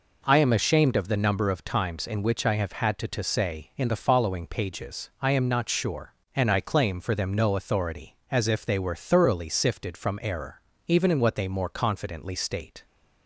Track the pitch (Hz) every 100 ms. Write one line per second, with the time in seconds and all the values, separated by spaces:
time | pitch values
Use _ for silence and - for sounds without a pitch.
0 | _ _ - 147 139 113 - 156 151 107
1 | 92 104 107 101 101 92 - 117 92 80
2 | - 107 104 117 117 107 101 - 113 107
3 | 110 - - - 92 80 - - 123 113
4 | - 127 110 92 85 - 98 - - -
5 | - _ 135 139 127 123 113 - 113 76
6 | - _ _ - 117 98 - 156 113 90
7 | - 104 92 101 110 98 - 104 85 80
8 | - _ _ 127 107 110 - 98 92 85
9 | - 175 156 90 82 - 127 - 92 -
10 | 107 98 113 85 67 - _ _ - 170
11 | 180 151 117 - 95 95 92 - 113 101
12 | - 82 87 90 - 92 - - _ _
13 | _ _